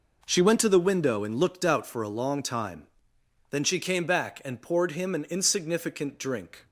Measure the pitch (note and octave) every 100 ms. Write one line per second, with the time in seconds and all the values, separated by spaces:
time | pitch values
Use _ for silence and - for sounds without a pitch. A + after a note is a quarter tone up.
0 | _ _ - - F3+ A3+ A3 F#3+ F3+ F#3+
1 | C#3+ A2 G#2 A2+ F3 - F3 C3+ - A#2+
2 | G#2+ G#2+ C3 C#3+ - A#2+ G#2 D#2+ - _
3 | _ _ _ _ _ C#3+ C#3+ F3+ - F#3
4 | E3 F3 A2+ - C#3 A#2+ - E3+ F3 D3+
5 | F#3 E3+ D3+ F3+ F#3 G#3 D#3+ E3 D#3+ -
6 | D3 A#2 C3 A#2+ F2 - _